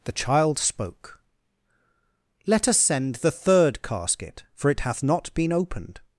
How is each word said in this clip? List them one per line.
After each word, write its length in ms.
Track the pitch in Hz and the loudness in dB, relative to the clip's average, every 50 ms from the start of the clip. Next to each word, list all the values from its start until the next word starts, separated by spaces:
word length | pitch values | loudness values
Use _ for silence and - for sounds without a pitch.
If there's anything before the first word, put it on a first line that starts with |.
| _ | _
The 60 | - | -8
child 460 | - - - 123 135 151 156 156 147 | -8 -6 -2 2 2 2 4 2 0
spoke," 640 | - - - - - 107 87 - _ - - - _ _ _ _ _ _ _ _ _ _ _ _ _ _ _ _ _ _ _ _ _ _ _ _ _ _ | 0 -2 -4 -4 -4 -8 -8 -10 _ -20 -20 -20 _ _ _ _ _ _ _ _ _ _ _ _ _ _ _ _ _ _ _ _ _ _ _ _ _ _
Let 200 | 185 220 214 - | 0 2 2 2
us 120 | 247 220 - | 2 2 2
send 380 | - - 160 131 135 135 123 | 2 2 0 0 -2 -4 -4
the 160 | - - 160 | 0 0 0
third 500 | - - - 190 190 185 170 147 117 - | 0 0 2 4 6 6 6 4 2 -4
casket, 640 | - - 117 92 85 - - - - - _ - - _ _ | -8 -6 -6 -4 -2 -4 -4 -4 -6 -16 _ -20 -20 _ _
for 160 | - - 143 | -2 0 0
it 100 | 143 - | 0 0
hath 220 | - 127 131 - | -2 -4 -4 -2
not 320 | - 135 160 175 - - _ | 0 0 0 0 -2 -6 _
been 180 | - 165 165 | -2 -2 0
opened." 480 | 170 170 185 - - 101 85 90 92 - - _ _ | 0 -2 -2 -4 -6 -10 -10 -12 -18 -20 -20 _ _